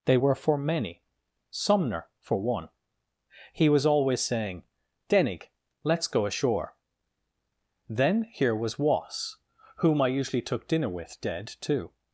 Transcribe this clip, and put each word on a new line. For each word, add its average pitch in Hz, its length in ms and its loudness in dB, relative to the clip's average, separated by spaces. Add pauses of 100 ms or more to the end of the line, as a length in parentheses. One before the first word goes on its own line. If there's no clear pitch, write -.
They 131 120 6
were 131 200 4
for 151 220 0
many. 139 440 -4 (480)
Sumner, 143 580 0 (120)
for - 200 -2
one. 101 300 -4 (840)
He 160 160 2
was 147 180 4
always 135 360 2
saying, 101 420 -4 (460)
"Denig, 131 400 0 (340)
let's 165 240 -2
go 107 180 0
ashore!" 101 480 -2 (1120)
Then 147 460 0
here 120 240 2
was 113 240 -4
Wass, - 560 -2 (440)
whom 151 200 2
I 131 80 2
usually 131 340 -2
took - 260 -6
dinner 160 200 0
with 87 320 -8
dead, 98 280 -6 (120)
too. 120 320 -4 (220)